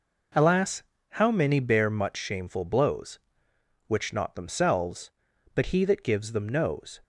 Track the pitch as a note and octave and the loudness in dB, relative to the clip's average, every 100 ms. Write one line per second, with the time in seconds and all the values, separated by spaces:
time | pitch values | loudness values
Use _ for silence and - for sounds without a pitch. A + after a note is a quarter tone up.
0 | _ _ _ D3+ D#3 F3+ F#3+ - _ _ | _ _ _ 4 4 4 0 -6 _ _
1 | _ - A3 A3 C#3+ C#3+ A#2+ A2 G#2+ G#2+ | _ 0 2 4 2 2 4 4 4 0
2 | G2 - - G2 F2+ F#2+ F2 A2+ C#3 D#2 | -2 -4 -8 -8 -6 -6 0 2 2 -2
3 | - - _ _ _ _ _ _ _ G#2+ | -10 -20 _ _ _ _ _ _ _ -2
4 | - A2+ F2+ - E2+ - F3 F#2+ F2 F2+ | -2 -4 -6 -8 -12 -2 0 0 -2 -8
5 | - _ _ _ _ - C3 F#3 F#3+ G3+ | -18 _ _ _ _ -4 0 0 2 0
6 | - G#2 G#2+ A2+ G#2 C#3 B2 C#2+ - - | 0 -2 -2 -6 -4 -2 -2 -4 -12 -20